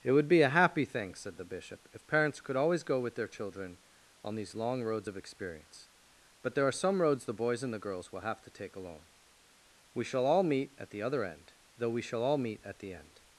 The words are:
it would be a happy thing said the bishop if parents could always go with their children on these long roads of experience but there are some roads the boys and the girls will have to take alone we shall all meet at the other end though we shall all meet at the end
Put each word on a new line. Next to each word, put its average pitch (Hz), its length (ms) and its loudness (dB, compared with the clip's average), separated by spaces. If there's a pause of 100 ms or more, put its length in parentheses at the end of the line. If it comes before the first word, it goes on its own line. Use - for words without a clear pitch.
it 123 100 4
would 147 140 6
be 165 140 8
a 139 80 8
happy 160 340 4
thing 104 300 -4
said 90 240 -12
the 90 80 -10
bishop - 480 -12
if - 140 -18
parents 151 340 2
could 135 140 -6
always 156 280 2
go 135 160 0
with 120 140 -2
their 110 140 -4
children 95 500 -8 (460)
on 107 120 -6
these 104 200 -8
long 120 280 -2
roads 110 260 -2
of 98 100 -8
experience - 720 -14 (520)
but 120 140 -4
there 139 120 4
are 127 120 -2
some 190 220 2
roads 147 240 2
the 120 80 -4
boys 117 300 0
and 120 100 -4
the 101 120 -8
girls 92 260 -6
will 92 100 -8
have 107 200 -4
to - 80 -20
take 95 260 -12
alone 85 300 -12 (880)
we 120 120 -2
shall 127 200 0
all 175 180 6
meet 139 340 0
at - 140 -14
the 104 100 -6
other 127 220 0
end 80 300 -10 (220)
though 117 140 -2
we 117 120 -2
shall 117 220 -4
all 139 140 2
meet 113 260 -4
at 101 160 -12
the 95 140 -10
end 73 280 -20 (160)